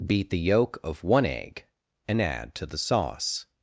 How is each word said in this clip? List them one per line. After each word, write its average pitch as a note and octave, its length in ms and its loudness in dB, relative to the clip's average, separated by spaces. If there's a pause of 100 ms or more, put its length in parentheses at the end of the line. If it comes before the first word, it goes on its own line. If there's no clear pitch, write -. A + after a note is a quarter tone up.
Beat G2 300 0
the F2+ 80 0
yolk G2+ 440 2
of D#2 200 -6
one A#2 220 4
egg, B1 400 -6 (420)
and A2 160 2
add B1 320 -4
to - 120 -6
the D2 100 -10
sauce. - 720 -2 (160)